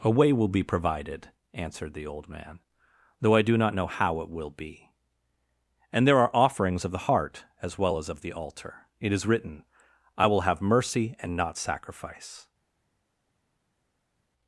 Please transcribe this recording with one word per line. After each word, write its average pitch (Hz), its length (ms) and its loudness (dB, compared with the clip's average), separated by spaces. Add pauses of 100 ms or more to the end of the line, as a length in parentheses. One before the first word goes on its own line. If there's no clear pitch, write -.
"A 110 60 4
way 143 240 6
will 113 140 4
be 95 160 2
provided," 80 640 -4 (240)
answered 80 400 -10
the 76 140 -10
old 76 200 -12
man, 78 320 -16 (600)
"though 110 160 6
I 110 80 6
do 117 120 4
not 110 200 2
know 95 100 0
how 90 360 0
it 82 100 -10
will 80 180 -8
be. 76 420 -16 (1000)
And 123 140 4
there 139 100 6
are 123 180 4
offerings 101 480 2
of 90 80 -4
the 92 140 -8
heart 87 400 -2 (160)
as - 180 -10
well 90 200 0
as 78 100 -8
of 82 140 -10
the 85 100 -10
altar. - 560 -14 (100)
It 104 140 -2
is 98 140 -2
written, 110 400 -2 (500)
I 110 100 2
will 104 160 2
have 87 200 0
mercy 117 580 0
and 87 160 -6
not 82 220 -4
sacrifice. - 920 -10 (2000)